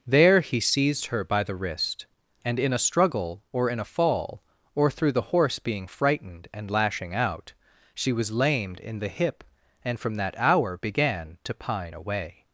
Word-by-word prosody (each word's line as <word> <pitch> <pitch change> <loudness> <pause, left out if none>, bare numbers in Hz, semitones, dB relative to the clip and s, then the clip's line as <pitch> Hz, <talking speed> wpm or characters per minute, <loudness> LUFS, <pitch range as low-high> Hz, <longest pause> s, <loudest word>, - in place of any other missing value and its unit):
There 165 +9 +8
he 130 -6 -2
seized 140 +5 +2
her 120 - -2
by 105 -1 +1
the 100 - -6
wrist, 90 -3 -3 0.4
and 120 +1 -2
in 135 -2 +1
a 120 - +1
struggle 105 - +2
or 125 -1 +1
in 120 -1 -3
a 105 - -4
fall 165 +9 -1 0.3
or 145 0 +4
through 145 +2 +1
the 125 +4 -2
horse 165 -7 +3
being 100 -5 -5
frightened 95 - -1
and 105 -1 -10
lashing 105 -4 0
out, - - -2 0.4
she 130 - 0
was 115 -2 -2
lamed 115 -7 +1
in 110 +1 -9
the 105 -1 -4
hip 170 - -2 0.4
and 120 -1 -3
from 110 -2 -4
that 95 -2 -4
hour 125 - +4
began 90 - -1
to - - -5
pine 85 -2 -6
away." 100 +4 -7
115 Hz, 180 wpm, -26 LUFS, 100-140 Hz, 0.4 s, There